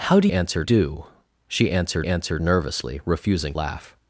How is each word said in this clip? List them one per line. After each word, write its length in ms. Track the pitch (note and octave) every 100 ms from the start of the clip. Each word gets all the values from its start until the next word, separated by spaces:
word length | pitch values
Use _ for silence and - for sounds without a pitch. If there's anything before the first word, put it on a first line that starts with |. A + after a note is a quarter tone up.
"How 140 | - G3
do 80 | G3
answered 360 | F#2+ F2 E2+
do?" 440 | D#2 A2+ D2+ D2 - _ _ _ _
she 240 | - A2+
answered 360 | F#2 F2 F2 E2
answered 360 | F2 - E2
nervously, 640 | E2 F#2 C2+ - A#1+ C#2
refusing 480 | - E2 - F2+ D2+
laugh. 420 | D2 D2 D2 - _